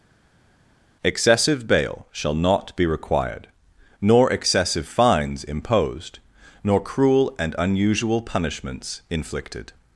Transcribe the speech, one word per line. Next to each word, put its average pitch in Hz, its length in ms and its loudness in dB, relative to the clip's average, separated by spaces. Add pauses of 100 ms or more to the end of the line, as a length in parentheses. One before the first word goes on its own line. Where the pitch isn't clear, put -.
(1000)
Excessive 117 640 2
bail 80 460 0
shall - 220 -4
not 87 420 0
be 90 100 2
required, 69 600 -2 (540)
nor 117 320 6
excessive 90 520 0
fines 76 640 0
imposed, 73 760 -4 (440)
nor 101 160 2
cruel 135 580 2
and 80 200 -2
unusual 101 640 0
punishments 73 880 -8
inflicted. 71 600 -8 (240)